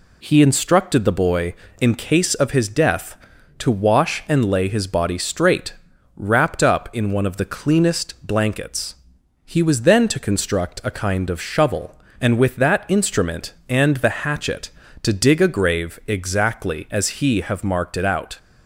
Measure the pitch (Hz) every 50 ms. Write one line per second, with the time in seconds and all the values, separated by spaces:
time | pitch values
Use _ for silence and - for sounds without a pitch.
0 | _ _ _ _ - - 151 147 147 139 131 - - - 170 185 190 - - 127
1 | 101 104 90 95 92 90 87 87 85 87 - - - - - - 127 120 110 -
2 | - - 156 170 180 - - - 143 127 - 135 113 104 107 147 160 123 85 -
3 | - - - _ - - - - - _ _ - - 135 113 95 101 104 107 127
4 | 165 - - - - - 156 139 117 98 95 95 92 95 104 107 98 95 - 87
5 | 85 87 90 90 - - - - 160 180 - - - - - - - _ _ _
6 | _ _ _ - 101 98 110 123 151 165 - - 156 131 92 80 - - - 120
7 | 104 101 98 101 101 98 90 98 98 - - - - 143 156 165 170 170 165 -
8 | - - - _ - - 104 107 107 107 95 - - - - - - - - _
9 | _ - _ _ _ _ _ _ _ - - 170 170 160 147 117 117 160 208 240
10 | 233 214 - 139 - - 101 95 - - 107 95 87 - - - - 113 - -
11 | - 101 95 95 92 90 87 85 - - - - 156 131 - 80 - - - -
12 | - - - - 127 120 117 113 131 123 - - 127 147 180 - - - - 110
13 | 98 - - - 90 85 82 80 - - - - _ - 123 131 139 147 147 127
14 | - 110 - - - 147 147 143 - - - - - - - - - - - -
15 | - 117 104 95 - 131 160 160 185 180 - 101 95 87 85 85 82 82 - -
16 | - - 110 95 90 95 98 104 104 113 110 - - 92 78 78 - - - 104
17 | 95 - - - 143 139 120 92 - - 107 92 - 98 92 90 87 - - 90
18 | 92 98 92 78 - - - - _ _ _ _ _